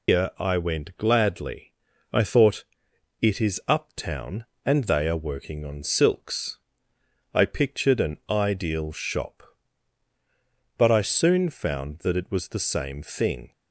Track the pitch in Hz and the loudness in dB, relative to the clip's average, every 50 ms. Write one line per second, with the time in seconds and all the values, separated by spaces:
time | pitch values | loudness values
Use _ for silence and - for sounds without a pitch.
0 | _ - 92 90 92 - _ - 90 95 92 90 82 85 80 78 71 - - - | _ 4 4 4 2 -2 _ -4 -2 0 0 0 0 -2 -4 -4 -6 -10 -10 -2
1 | 107 110 120 117 107 101 90 - 71 67 58 - - _ _ _ _ _ _ _ | 0 2 4 4 2 2 0 -2 -8 -8 -8 -10 -14 _ _ _ _ _ _ _
2 | _ _ - 117 107 - - 123 110 107 - - - _ _ _ _ _ _ _ | _ _ 0 0 0 4 6 6 6 6 4 0 -16 _ _ _ _ _ _ _
3 | _ _ _ _ - 110 101 - 110 104 98 - _ - 143 156 _ _ _ - | _ _ _ _ 0 0 2 2 -2 -2 -2 -4 _ -2 -2 -2 _ _ _ -10
4 | - - 76 67 58 62 87 117 - _ _ _ _ - 147 151 120 92 78 76 | -8 -6 -6 -6 -6 -8 -8 -8 -10 _ _ _ _ 0 2 2 2 2 0 2
5 | 76 80 85 82 76 76 71 69 - - 78 76 76 71 71 73 71 - - - | 2 0 -2 -2 -2 -4 -6 -6 -8 -8 -8 -8 -8 -8 -10 -10 -8 -6 0 2
6 | 147 120 80 - _ - - - - - - _ _ _ _ _ _ _ _ _ | 2 2 2 -2 _ -12 -10 -10 -10 -12 -14 _ _ _ _ _ _ _ _ _
7 | _ _ _ _ _ _ - 90 98 - - - 147 131 _ - - 135 131 113 | _ _ _ _ _ _ 2 2 2 2 2 -4 -4 -2 _ -2 0 2 2 2
8 | 92 76 76 - _ - 101 107 101 101 101 95 98 80 78 80 78 78 78 - | 0 -2 -4 -8 _ -4 -2 0 0 0 -2 -2 -2 -2 -2 -2 -4 -6 -8 -8
9 | - - - - 60 - _ _ - _ _ _ _ _ _ _ _ _ _ _ | -8 -4 -4 -4 -4 -6 _ _ -20 _ _ _ _ _ _ _ _ _ _ _
10 | _ _ _ _ _ _ _ _ _ _ _ _ _ _ _ - 120 113 113 107 | _ _ _ _ _ _ _ _ _ _ _ _ _ _ _ 2 4 6 6 4
11 | 98 - - - - 170 180 185 185 165 - - - 80 73 67 69 73 76 - | 2 0 -2 2 2 2 2 2 0 -2 -4 -4 -4 -4 -2 -2 -6 -8 -10 -4
12 | - 92 87 90 87 _ 101 92 - - - 101 - - - 82 69 69 69 76 | -2 -2 -2 -2 -2 _ -4 -4 -4 -4 -8 -6 -6 -4 -4 -4 -4 -4 -8 -10
13 | - - - - 120 101 71 60 57 - _ _ _ _ | -10 -12 -4 -2 -2 -2 -2 -4 -10 -16 _ _ _ _